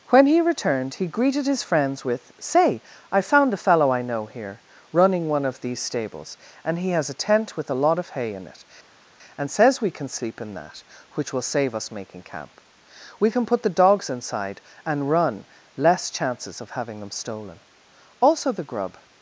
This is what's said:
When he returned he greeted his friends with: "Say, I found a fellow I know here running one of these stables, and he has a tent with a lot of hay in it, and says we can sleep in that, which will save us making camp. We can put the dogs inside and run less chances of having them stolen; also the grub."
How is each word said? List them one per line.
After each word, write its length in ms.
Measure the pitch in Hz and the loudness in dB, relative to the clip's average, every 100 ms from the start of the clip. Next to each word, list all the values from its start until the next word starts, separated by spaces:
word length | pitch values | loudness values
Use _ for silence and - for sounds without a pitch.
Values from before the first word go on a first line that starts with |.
| - | 6
When 180 | 254 | 6
he 160 | 277 330 | 8 6
returned 540 | 339 311 185 135 131 | 2 0 0 0 -2
he 120 | - 180 | -4 -4
greeted 380 | 214 262 269 | 0 0 0
his 180 | 269 269 | -2 -2
friends 400 | - 160 139 135 | 2 2 2 -2
with: 280 | 131 123 - _ | -4 -4 -6 _
"Say, 420 | - 349 330 117 - - - | 0 4 4 0 -10 -20 -2
I 100 | 196 | -2
found 320 | - 285 277 | 4 4 4
a 100 | 196 | 0
fellow 280 | - 170 143 | 2 4 4
I 100 | 127 | 2
know 240 | 123 117 | -2 -4
here 380 | 107 123 101 107 _ - _ | -6 -10 -10 -12 _ -20 _
running 380 | 165 190 180 160 | 4 4 4 0
one 160 | 147 | 0
of 160 | 139 127 | -2 -4
these 180 | 127 123 | -8 -6
stables, 600 | - 123 107 78 76 - - - | -6 -4 -6 -10 -14 -18 -20 -8
and 160 | 156 170 | -6 -4
he 100 | 185 | -2
has 180 | 170 143 | -2 -2
a 60 | |
tent 420 | 135 - 214 220 | -6 0 0 0
with 140 | - 147 | -8 -4
a 80 | 131 | 0
lot 220 | 147 165 | 2 0
of 100 | 170 | -4
hay 240 | 139 117 | -6 -6
in 140 | 95 87 | -8 -12
it, 180 | - - - - _ _ _ - - | -18 -20 -20 -20 _ _ _ -20 -10
and 140 | 143 | -6
says 320 | - 240 262 | 4 4 4
we 80 | 208 | -4
can 180 | - 139 | -4 -10
sleep 320 | - 113 - | -6 -8 -6
in 140 | 110 | -10
that, 280 | 95 76 - - - - | -10 -14 -18 -20 -20 -10
which 220 | - 143 | -8 -4
will 100 | 131 | -4
save 300 | - 151 139 | -2 0 0
us 160 | 110 - | -4 -8
making 320 | 107 95 90 | -12 -12 -16
camp. 400 | - 85 69 - _ _ _ - - - | -14 -14 -14 -20 _ _ _ -20 -20 -2
We 100 | 220 | 0
can 140 | 247 | 0
put 180 | 220 240 | 0 0
the 140 | 208 175 | 0 4
dogs 320 | 185 202 - | 6 6 0
inside 540 | 127 - 110 98 101 - - 160 | -8 -6 -6 -6 -8 -16 -12 -4
and 240 | 147 139 | -2 0
run 380 | 165 156 101 - - _ - | 2 2 -2 -14 -20 _ 2
less 360 | 156 180 - | 2 2 -2
chances 500 | - 139 120 101 - | -4 -4 -4 -10 -14
of 80 | 110 | -10
having 300 | 135 117 107 | -8 -8 -10
them 100 | 101 | -12
stolen; 520 | - - 107 101 85 _ _ _ _ _ _ | -10 -8 -8 -10 -16 _ _ _ _ _ _
also 300 | 262 320 294 | 2 4 -2
the 100 | 196 | -4
grub." 340 | 151 113 92 - _ _ | -6 -4 -4 -8 _ _